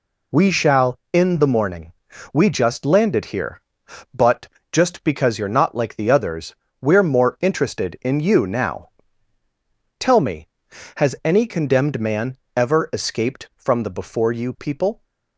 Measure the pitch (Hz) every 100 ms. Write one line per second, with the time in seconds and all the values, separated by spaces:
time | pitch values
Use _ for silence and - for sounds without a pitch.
0 | _ _ _ 139 196 165 156 135 127 123
1 | _ 170 180 175 143 117 101 87 82 _
2 | _ - - 135 196 147 117 - 135 190
3 | 220 120 - 101 69 - _ _ _ -
4 | - - 117 - - _ _ 156 175 -
5 | - 143 127 110 101 123 156 - 113 -
6 | 107 139 98 82 - _ _ _ 131 190
7 | 180 123 123 - - - 127 - 92 -
8 | 127 143 156 202 95 117 104 55 - _
9 | _ _ _ _ _ _ _ _ _ _
10 | - 247 127 78 - _ _ - - -
11 | 143 127 160 190 233 175 143 131 147 135
12 | 110 107 120 131 _ - 123 156 156 110
13 | - - 117 - - _ - 120 104 95
14 | - 117 113 117 123 127 151 139 185 220
15 | _ _ _